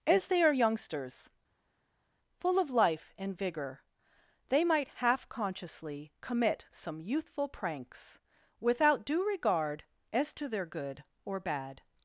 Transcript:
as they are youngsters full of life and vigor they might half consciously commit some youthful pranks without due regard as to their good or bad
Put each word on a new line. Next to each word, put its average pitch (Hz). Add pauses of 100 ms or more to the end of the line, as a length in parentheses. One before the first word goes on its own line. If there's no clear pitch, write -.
as 370
they 359
are 311
youngsters 220 (1080)
full 359
of 302
life 190
and 196
vigor 156 (680)
they 302
might 311
half 247
consciously 160
commit 240
some 156
youthful 277
pranks - (400)
without 240
due 349
regard 170 (260)
as 196
to 285
their 202
good 139 (180)
or 196
bad 139 (220)